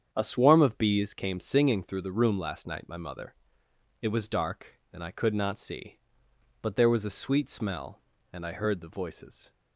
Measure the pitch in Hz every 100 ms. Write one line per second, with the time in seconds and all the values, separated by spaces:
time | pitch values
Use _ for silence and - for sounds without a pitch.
0 | _ - 117 - 131 160 143 - 110 101
1 | 101 - 98 92 - 139 143 104 - 95
2 | 92 98 117 98 80 78 - 82 - 85
3 | 78 55 - _ _ _ _ _ _ _
4 | 113 110 104 98 80 - - _ _ 85
5 | 85 - 113 104 101 101 - 71 - _
6 | _ _ _ _ _ _ 110 101 117 117
7 | 104 - - 139 - - 101 85 67 -
8 | _ _ _ 90 85 90 107 98 82 101
9 | 87 - - - - _ _